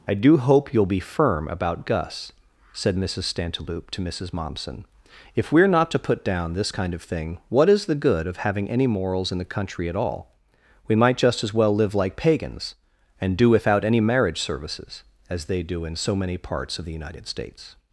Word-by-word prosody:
"I 100 - 0
do 140 +11 +7
hope 140 +1 +4
you'll 105 -4 +4
be 95 0 0
firm 90 - 0
about - - -4
Gus," - - -3 0.4
said 100 -3 -1
Missus 95 0 -3
Stantiloup 85 -1 -6
to - - -5
Missus 90 +1 -7
Momson. 80 -4 -8 0.5
"If - - -2
we're 170 +6 +8
not 165 -3 +4
to 140 - +1
put - - -2
down 85 -5 -2
this 100 +3 -2
kind 90 -3 -4
of 85 - -12
thing, 85 0 -7
what 145 - +5
is 205 0 +5
the 155 -3 0
good 140 - +1
of 90 0 -6
having 100 0 -3
any 130 +3 +2
morals 95 -3 -2
in 90 - -4
the 90 - -8
country 95 -4 -5
at 85 - -6
all? - - -4 0.5
We 110 - +2
might 120 +3 +5
just 125 -1 +3
as 110 -2 -3
well 110 -2 +4
live 105 -1 +1
like 95 -1 0
pagans, 160 -2 -1 0.4
and 95 -1 -2
do 120 - +6
without 105 -2 +4
any 115 +2 +3
marriage 115 +4 +2
services, - - -7 0.3
as 90 -3 -6
they 90 -2 -2
do 85 0 -6
in 80 0 -8
so 100 +5 -1
many 90 -2 -3
parts 90 - -6
of - - -9
the 85 - -9
United 80 -3 -12
States." - - -10
100 Hz, 210 wpm, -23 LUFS, 90-120 Hz, 0.5 s, we're